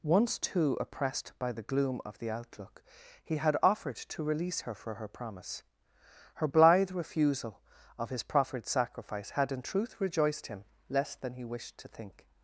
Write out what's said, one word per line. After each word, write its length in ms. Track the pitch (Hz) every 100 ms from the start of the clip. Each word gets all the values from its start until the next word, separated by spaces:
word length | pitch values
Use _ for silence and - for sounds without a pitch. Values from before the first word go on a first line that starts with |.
Once, 360 | 151 185 233 -
too, 360 | - 180 151 -
oppressed 520 | - - 135 - - -
by 140 | 123
the 100 | 113
gloom 400 | 107 135 139 127
of 140 | - -
the 120 | 113
outlook, 520 | 113 113 - 95 - _ - - -
he 140 | - 156
had 180 | 156 147
offered 340 | 185 214 147
to 280 | 117 - -
release 380 | 151 156 180 -
her 120 | -
for 220 | 104 117
her 120 | 107 110
promise; 540 | - 117 95 - - _ _ _ _ - - -
her 120 | - 147
blithe 460 | 156 160 185 190
refusal 720 | 185 156 160 151 139 117 - _ - - -
of 120 | 117
his 140 | 123
proffered 420 | - 147 131 127 -
sacrifice 680 | 135 120 - - 104 104
had, 200 | - 135
in 100 | 127
truth, 380 | - 196 226 -
rejoiced 480 | 190 160 151 147 -
him 160 | 101 - _ _
less 280 | 135 143 -
than 180 | 127
he 100 | 123
wished 340 | 120 120 - -
to 100 | -
think. 400 | - 107 - _ _